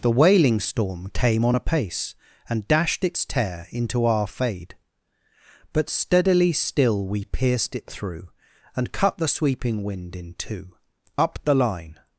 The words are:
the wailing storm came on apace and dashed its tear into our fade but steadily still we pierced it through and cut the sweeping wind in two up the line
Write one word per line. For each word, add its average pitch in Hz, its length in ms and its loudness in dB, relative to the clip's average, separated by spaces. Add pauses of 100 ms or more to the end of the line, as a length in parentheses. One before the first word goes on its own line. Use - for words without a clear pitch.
the 120 100 2
wailing 139 480 6
storm 95 500 -4
came 113 360 2
on 120 100 4
apace 123 640 -2 (320)
and 113 180 -2
dashed 160 380 0
its - 220 -2
tear 90 440 -4
into 120 360 0
our 110 200 2
fade 95 500 -6 (960)
but 151 160 0
steadily 180 640 2
still 110 520 0
we 101 200 -4
pierced 123 500 0
it 113 100 -8
through 90 440 -10 (460)
and 123 180 -2
cut - 240 0
the 165 100 -2
sweeping 123 560 -2
wind 90 320 -6
in 87 200 -10
two 92 400 -10 (420)
up 156 260 -2
the 147 100 2
line 92 460 -2 (180)